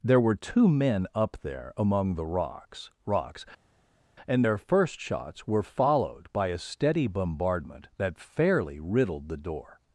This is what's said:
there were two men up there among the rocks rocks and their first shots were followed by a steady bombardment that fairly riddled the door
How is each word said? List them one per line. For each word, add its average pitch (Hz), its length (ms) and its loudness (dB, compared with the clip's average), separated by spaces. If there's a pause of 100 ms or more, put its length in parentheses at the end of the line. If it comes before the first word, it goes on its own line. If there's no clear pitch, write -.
there 123 180 6
were 110 140 4
two 233 320 2
men 135 460 2
up 110 300 0
there 65 340 -8
among 98 380 2
the 80 100 -4
rocks 80 640 -6 (160)
rocks 92 400 -4 (840)
and 127 180 2
their 110 160 2
first - 420 0
shots 73 460 -8
were 107 160 2
followed 131 720 0
by 98 160 0
a 85 100 -4
steady 151 480 0
bombardment 90 920 -2
that 95 240 -4
fairly 127 580 -2
riddled 87 500 -2
the 80 100 -6
door 78 420 -10 (140)